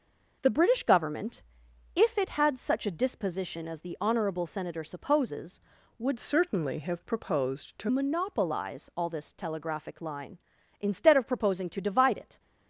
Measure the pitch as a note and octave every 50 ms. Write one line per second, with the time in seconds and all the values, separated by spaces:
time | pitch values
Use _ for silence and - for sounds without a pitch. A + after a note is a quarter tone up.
0 | _ _ _ _ _ _ _ _ - C4 G#3 C4+ E4+ G#4 B4+ - - - G3 E3+
1 | E3 D3+ D3+ A2 - A#3+ - - - - _ - - - - - - - - E4
2 | G#4+ A#4 - G#4 F#4+ - - - D4 D4+ C4 - - - C#4 A#3+ - G#3 E3+ D#3
3 | A#3+ B3+ - _ - F#3+ E3 F#3 F#3 - - E3+ D#3+ E3 E3 D#3 - F3+ E3+ -
4 | G3 G#3+ A#3 A#3 G#3+ G3+ F3 F3+ F3 E3 - G3+ F3+ F3+ D#3+ E3 D#3 - - -
5 | - - D4 D4+ C4 D3 C#3+ - A#2+ F3+ - - _ _ _ _ _ _ _ _
6 | A3+ C4 C4+ - - - - D#4 F4+ - - F3 D#3 C3+ C3+ D3+ C3+ F3 F3 E3+
7 | _ - A#3 A3 - - F#3 C#3+ C3 C3 C3+ C#3 - - _ - - G#3+ B3+ C4+
8 | C#4 C#4 D4+ E4+ F#4 G#4 _ - F#3+ D#3+ D3 G2 F#2+ F#2+ - C#3+ - - _ E3+
9 | F3 E3+ E3 D3+ - - - - G3+ E3 D#3 D#3+ D3+ E3 D#3 D3 - D3+ - -
10 | E3 D#3+ D3 C#3+ C#3 - - - _ _ _ _ _ _ _ _ - G3+ G3+ -
11 | - G#3+ G3+ C#4 A#3+ - C4 - - G3+ F#3 E3+ F#3 F3 - G#3 F3 G#3 F#3+ B3
12 | B3+ C4 - - - _ - _ _ _ _ _ _